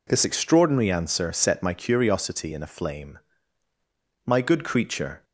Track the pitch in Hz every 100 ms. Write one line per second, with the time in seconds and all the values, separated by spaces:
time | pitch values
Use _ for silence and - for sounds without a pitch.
0 | - 120 - - - 165 170 135 104 87
1 | 82 - 85 - - 90 92 87 - 120
2 | 117 95 - - 80 78 78 - 82 73
3 | 71 - _ _ _ _ _ _ _ _
4 | _ _ - 123 127 165 - 127 104 -
5 | 69 67 _